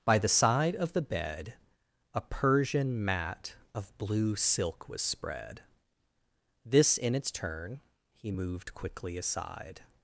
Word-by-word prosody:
By 110 -1 +6
the 110 - +1
side 150 - +5
of 170 -5 -3
the 180 - +1
bed 75 - -6 0.6
a - - -1
Persian 135 -4 +1
mat 95 -4 -3 0.2
of 110 +1 -9
blue 105 0 -1
silk - - +1
was - - -6
spread. - - -5 1.0
This 145 +5 +7
in 120 -1 -1
its 135 -1 -1
turn 100 - -8 0.3
he 105 - -10
moved 90 -2 -7
quickly 90 0 -9
aside. 90 - -6
110 Hz, 130 wpm, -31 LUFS, 95-135 Hz, 1.0 s, This